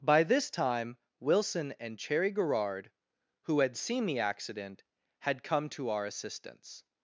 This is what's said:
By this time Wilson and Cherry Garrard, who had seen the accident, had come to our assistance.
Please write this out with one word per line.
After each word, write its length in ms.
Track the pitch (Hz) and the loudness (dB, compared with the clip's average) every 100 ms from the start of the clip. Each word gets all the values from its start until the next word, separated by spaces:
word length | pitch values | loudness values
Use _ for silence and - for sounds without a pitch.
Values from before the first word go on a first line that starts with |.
By 200 | 139 151 | 8 6
this 260 | 165 269 - | 6 2 2
time 480 | - 135 120 117 123 _ _ | 0 0 0 -4 -10 _ _
Wilson 560 | 131 190 202 175 143 - | 2 2 2 -4 -4 -6
and 200 | 117 110 | -10 -10
Cherry 320 | - 151 190 | -2 0 0
Garrard, 600 | 202 165 117 104 98 104 _ _ _ _ _ | 0 0 2 0 -4 -10 _ _ _ _ _
who 160 | - 151 | 0 2
had 180 | 131 120 | 2 0
seen 300 | - 247 214 | -4 -2 0
the 100 | 127 | 0
accident, 640 | 104 101 - 104 98 95 _ _ _ _ | 0 -2 -8 -8 -10 -12 _ _ _ _
had 240 | 143 131 | -4 -4
come 240 | - 151 151 | 0 -2 -2
to 200 | - 123 | -4 -2
our 160 | 107 104 | -2 -4
assistance. 800 | - 107 - - - - - _ _ | -6 -10 -10 -14 -18 -20 -20 _ _